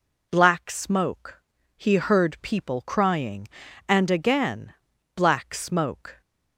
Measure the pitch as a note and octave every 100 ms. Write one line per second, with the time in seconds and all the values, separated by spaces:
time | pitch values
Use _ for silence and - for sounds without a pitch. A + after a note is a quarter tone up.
0 | _ _ _ F3 F3 E3+ - - - F#3+
1 | D#3+ - - - _ _ _ _ G#3+ G3
2 | - G3+ E3+ - - G3+ - B2 - -
3 | G3 E3+ A#2+ G2+ G2+ - - - - G3
4 | F#3 F3+ A3+ C#4 G3+ G#2+ G#2+ _ _ _
5 | _ - F3 C#3 - - - F3 C#3+ E2
6 | - - _ _ _